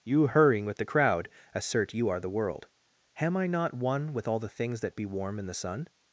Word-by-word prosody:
you 145 +5 +4
hurrying 140 -9 +6
with 105 -1 -5
the - - -2
crowd - - +3 0.3
assert - - -1
You 115 +1 +1
are 90 - -1
the 90 +1 -6
world." 110 +1 -3 0.5
Am 165 +4 +1
I 190 0 +1
not 170 -4 0
one 135 +4 -2
with 115 - -4
all 110 -1 0
the 110 - -7
things 115 +2 -4
that - - -5
be 105 - -5
Warm 95 +1 -5
in 100 - -7
the 90 -2 -8
sun? - - -6
115 Hz, 235 wpm, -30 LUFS, 105-150 Hz, 0.5 s, hurrying